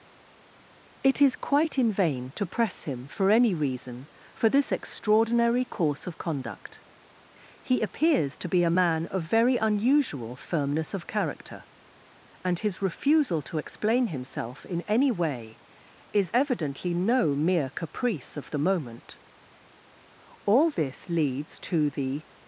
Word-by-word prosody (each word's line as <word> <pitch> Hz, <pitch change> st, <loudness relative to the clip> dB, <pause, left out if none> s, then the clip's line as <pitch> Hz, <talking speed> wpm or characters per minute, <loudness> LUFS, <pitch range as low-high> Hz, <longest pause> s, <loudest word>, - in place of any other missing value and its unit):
It 270 Hz, +1 st, +3 dB
is 275 Hz, -3 st, +5 dB
quite 295 Hz, 0 st, +1 dB
in 240 Hz, -3 st, +4 dB
vain 140 Hz, -11 st, -1 dB
to 200 Hz, -, -1 dB
press 225 Hz, +3 st, -2 dB
him 130 Hz, -2 st, -6 dB
for 195 Hz, +7 st, 0 dB
any 225 Hz, -2 st, +5 dB
reason 130 Hz, -3 st, -4 dB, 0.2 s
for 225 Hz, -, +2 dB
this 280 Hz, +2 st, +2 dB
extraordinary 235 Hz, +3 st, +2 dB
course 150 Hz, -, -2 dB
of 180 Hz, -, -7 dB
conduct 130 Hz, -, -6 dB, 0.8 s
he 255 Hz, -, +1 dB
appears 255 Hz, -, +1 dB
to 180 Hz, -, -5 dB
be 175 Hz, 0 st, +3 dB
a 170 Hz, +1 st, +2 dB
man 170 Hz, -2 st, +2 dB
of 180 Hz, 0 st, -4 dB
very 240 Hz, +3 st, +5 dB
unusual 210 Hz, -, +1 dB
firmness 150 Hz, +2 st, -2 dB
of 185 Hz, -3 st, -5 dB
character; 210 Hz, -, -4 dB, 0.8 s
and 180 Hz, -1 st, 0 dB
his 205 Hz, -1 st, -3 dB
refusal 195 Hz, -, +2 dB
to 155 Hz, -, -4 dB
explain 225 Hz, +10 st, 0 dB
himself 125 Hz, -, -7 dB
in 175 Hz, -2 st, -3 dB
any 240 Hz, +8 st, +3 dB
way, 140 Hz, -, -3 dB, 0.5 s
is 200 Hz, -2 st, +1 dB
evidently 180 Hz, -, 0 dB
no 180 Hz, -, +2 dB
mere 155 Hz, -2 st, +1 dB
caprice 165 Hz, -, -4 dB
of 145 Hz, -, -8 dB
the 150 Hz, -, -3 dB
moment. 150 Hz, -8 st, -2 dB, 1.3 s
All 275 Hz, +11 st, +5 dB
this 150 Hz, -, -4 dB
leads 150 Hz, -3 st, -1 dB
to 155 Hz, -5 st, +1 dB
the 140 Hz, +2 st, -4 dB
175 Hz, 135 wpm, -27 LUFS, 145-230 Hz, 1.3 s, is